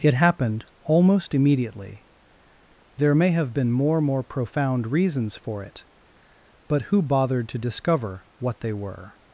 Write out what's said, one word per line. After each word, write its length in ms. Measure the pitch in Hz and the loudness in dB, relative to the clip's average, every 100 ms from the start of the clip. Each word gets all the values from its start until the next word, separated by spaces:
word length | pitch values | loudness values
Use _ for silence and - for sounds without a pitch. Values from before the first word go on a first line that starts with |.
It 140 | 151 | 2
happened 500 | 127 175 - 117 110 - _ | 4 2 2 -2 -2 -8 _
almost 540 | - 160 180 196 - | 2 4 6 4 0
immediately. 720 | 143 143 135 117 98 98 101 _ _ _ _ _ _ _ _ _ - | 2 2 2 -2 -8 -14 -16 _ _ _ _ _ _ _ _ _ -2
There 180 | 147 | 2
may 160 | 147 185 | 4 4
have 200 | 165 135 | 2 -2
been 180 | 113 123 | -2 0
more 300 | 123 143 160 | 2 2 2
more 240 | 147 135 | 0 -2
profound 640 | - 139 117 147 139 127 113 | -4 -6 -4 -2 0 -2 0
reasons 500 | 151 190 131 110 - | 0 0 -2 -4 -6
for 260 | - 104 | -10 -10
it, 220 | 98 - - _ _ _ _ _ _ _ _ | -10 -16 -20 _ _ _ _ _ _ _ _
but 160 | 147 | -4
who 180 | - 202 | 2 0
bothered 480 | 147 135 131 127 117 | 2 0 0 -2 -4
to 80 | 120 | -6
discover 680 | 120 - - 160 110 92 _ _ | -6 -4 -2 -2 -2 -10 _ _
what 240 | 123 - | -6 -4
they 100 | 113 | -6
were? 440 | 104 98 - 95 - _ | -6 -8 -12 -18 -20 _